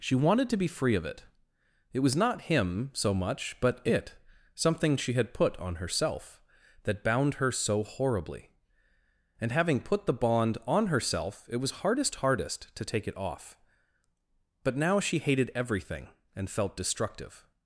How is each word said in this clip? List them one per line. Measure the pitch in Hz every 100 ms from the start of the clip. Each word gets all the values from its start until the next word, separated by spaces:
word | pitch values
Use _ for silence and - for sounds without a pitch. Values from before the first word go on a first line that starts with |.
She | -
wanted | 127 151 226 247
to | 208
be | 175
free | - 127
of | 98
it. | 80 - - _ _ _ _ _ _
It | 131
was | 135
not | 139 233 202 -
him | 156 92 92 139
so | - 110
much, | 98 92 135 - -
but | 123 -
it, | 220 190 - - - - _
something | - 165 160 156 139
she | -
had | 123 107
put | - 170 -
on | 90
herself, | 85 87 - 156 67 - - _ _ _ -
that | - 98
bound | 113 117 143
her | - 131
so | - - 104
horribly. | 104 - 131 107 76 69 - _ _ _ _ _ _ _ _ _
And | 117
having | 139 170 127
put | - 208 -
the |
bond | 127 117 117 113 110
on | - 175 214
herself, | 139 - 85 80 - -
it | 120
was | 131
hardest | - 180 262 269
hardest | - 135 127 76 - -
to | -
take | 113 110 104
it |
off. | - 95 71 - - _ _ _ _ _ _ _ _ _ _
But | -
now | 127 160 202
she | - 165
hated | 147 135 123
everything | 123 120 101 - 78 64 _ _
and | - 95
felt | - 98
destructive. | - 92 - 110 - - - _ _